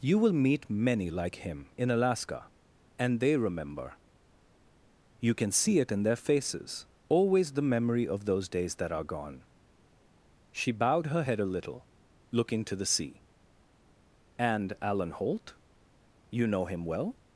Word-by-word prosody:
"You 170 +10 +5
will 225 -1 +5
meet 140 -1 +3
many 105 -4 +1
like 90 +3 -5
him 70 -6 -9
in 125 0 +1
Alaska. 120 -1 0 0.5
And 125 -1 +1
they 145 +5 +4
remember. 80 - -4 1.2
You 115 0 +2
can 110 -3 -1
see 195 - +6
it 130 -3 +2
in 100 -1 0
their 110 +3 +3
faces, 140 +3 -1 0.2
always 185 -3 +4
the 145 -1 +1
memory 120 -1 +2
of 100 +1 -4
those 95 -2 0
days 90 -1 -3
that - - -4
are - - -3
gone." 70 -3 -10 1.1
She - - 0
bowed 155 +8 +2
her 165 +2 0
head 120 -6 0
a 95 -2 -1
little, 90 -2 -7 0.4
looking 115 -1 0
to 100 - -5
the 100 -1 -5
sea. - - +1 1.1
"And 110 -5 0
Alan 100 -5 -1
Holt? - - -4 0.7
You 120 +1 0
know 95 -4 0
him 85 -2 -6
well?" 80 -1 -4
115 Hz, 150 wpm, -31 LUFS, 95-130 Hz, 1.2 s, see